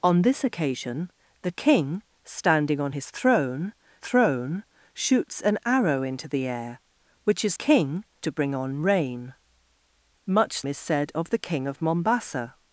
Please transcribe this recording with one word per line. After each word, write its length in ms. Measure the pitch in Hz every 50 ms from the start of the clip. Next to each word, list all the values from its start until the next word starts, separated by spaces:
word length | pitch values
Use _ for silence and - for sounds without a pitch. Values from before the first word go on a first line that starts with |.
| -
On 200 | 180 175 175 180
this 200 | 247 269 - -
occasion 680 | 247 - - 165 139 131 - - 123 120 143 180 175 _ _ _ _ _ _ -
the 80 | 180
king, 500 | 175 - - 285 302 202 143 135 160 208 _ _ _ _ _
standing 560 | - - - - 185 160 156 151 143 151 139
on 140 | 143 139
his 200 | 143 143 - -
throne 640 | - - - 254 247 180 139 127 127 139 170 208 - _ _ _ _ _
throne, 640 | - - - 254 240 170 135 123 123 135 165 196 - _ _ _ _ _ _
shoots 440 | - - - 262 247 - _ - -
an 200 | - 214 208 - _
arrow 380 | 240 254 269 233 170 139 131
into 260 | 135 131 131 131 -
the 200 | 139 - 135 131
air, 340 | 127 123 120 117 120 120 - _ _ _ _ _ _ _ _ _
which 200 | 214 202 - -
is 80 | 208 -
king 500 | - - - 311 240 151 135 147 185 - _ _ _
to 100 | - -
bring 220 | - - 143 139 139
on 280 | 131 131 135 135 143
rain. 520 | 156 190 202 185 151 127 123 123 123 131 - _ _ _ _ _ _ _ _ _ _ _ _ _ _ _ _ _ _
Much 360 | - 185 208 220 - - - -
is 120 | 135 139 -
said 340 | - - 160 143 147 147 -
of 140 | 156 165 -
the 100 | - 226
king 280 | - - 180 139 131
of 160 | 139 139 -
Mombasa. 720 | 165 160 165 175 170 214 240 240 - - - 131 117 117 - _ _ _